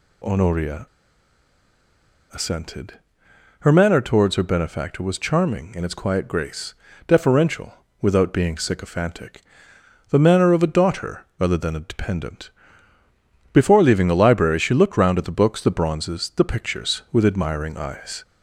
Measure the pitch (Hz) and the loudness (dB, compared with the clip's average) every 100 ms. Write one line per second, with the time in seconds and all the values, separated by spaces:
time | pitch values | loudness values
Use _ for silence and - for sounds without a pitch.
0 | _ _ - 98 92 82 76 73 - _ | _ _ -4 0 2 0 -4 -8 -14 _
1 | _ _ _ _ _ _ _ _ _ _ | _ _ _ _ _ _ _ _ _ _
2 | _ _ _ - - 82 80 - - - | _ _ _ -12 -6 -6 -8 -14 -16 -20
3 | _ _ _ _ _ _ 147 156 208 160 | _ _ _ _ _ _ 2 4 4 2
4 | 120 110 101 98 90 90 80 - 71 - | 2 2 2 0 -2 -2 -4 -6 -10 -8
5 | 92 98 - 156 180 98 80 85 85 - | -8 -6 -2 -2 -2 -4 -10 -8 -8 -6
6 | 98 95 - 90 71 - - _ _ - | -4 -4 -2 -6 -6 -12 -16 _ _ -20
7 | - 165 135 131 165 - - _ _ _ | 0 2 4 2 0 -4 -14 _ _ _
8 | 104 95 90 - 87 78 - 90 - - | 2 2 2 0 -2 -4 -6 -8 -8 -8
9 | 85 - - - _ _ - _ _ _ | -8 -10 -20 -20 _ _ -20 _ _ _
10 | _ 143 160 180 180 175 165 175 185 - | _ 2 4 4 4 2 2 2 0 -2
11 | - - _ _ 90 85 82 80 78 - | -10 -14 _ _ 0 0 -2 -6 -10 -10
12 | - 87 62 - - _ _ _ _ _ | -6 -6 -6 -14 -20 _ _ _ _ _
13 | _ _ _ _ _ 143 - 208 156 98 | _ _ _ _ _ 2 6 6 6 4
14 | 90 87 110 110 82 82 - 123 202 - | 2 4 4 4 2 0 0 -2 0 0
15 | 92 90 87 82 107 - 110 90 80 78 | 2 0 -4 0 0 0 -2 0 -4 -4
16 | - 85 - - - - - - - - | -8 -8 -8 -2 -2 -2 -6 -8 -6 -8
17 | _ 117 107 98 78 78 78 78 71 - | _ 2 2 2 -4 -4 -6 -8 -10 -10
18 | - - - _ | -14 -16 -16 _